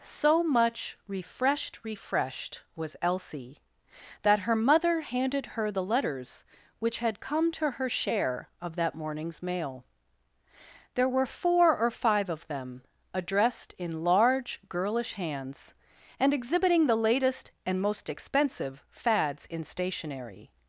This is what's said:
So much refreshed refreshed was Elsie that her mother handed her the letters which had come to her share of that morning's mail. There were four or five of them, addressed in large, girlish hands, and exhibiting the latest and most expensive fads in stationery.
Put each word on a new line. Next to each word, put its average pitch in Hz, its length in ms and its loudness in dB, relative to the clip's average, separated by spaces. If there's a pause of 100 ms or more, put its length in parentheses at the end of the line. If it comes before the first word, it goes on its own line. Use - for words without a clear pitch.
So 311 380 2
much 240 560 2 (100)
refreshed 247 760 -2
refreshed - 760 -4 (120)
was 160 280 -6
Elsie 156 560 -4 (640)
that 208 240 4
her 226 80 4
mother 320 460 4
handed 262 440 -2
her 214 240 -2
the 196 140 -2
letters 185 600 -2 (360)
which 226 180 -2
had 226 220 -2
come 320 320 0
to 302 200 -2
her 254 160 -4
share 175 640 -2 (100)
of 165 160 -6
that 170 200 0
morning's 156 480 -6
mail. 165 420 -4 (1080)
There 254 140 2
were 254 180 2
four 349 500 4
or 240 140 2
five 208 400 0
of 156 160 -6
them, 127 340 -6 (320)
addressed 196 640 0
in 165 260 -4
large, 233 640 4
girlish 208 460 -2
hands, 139 600 -6 (440)
and 269 140 4
exhibiting 330 540 2
the 233 80 4
latest 254 560 0 (120)
and 185 160 -2
most 208 300 -2
expensive 151 800 -2
fads 165 600 -2
in 165 140 -4
stationery. 131 840 -6 (180)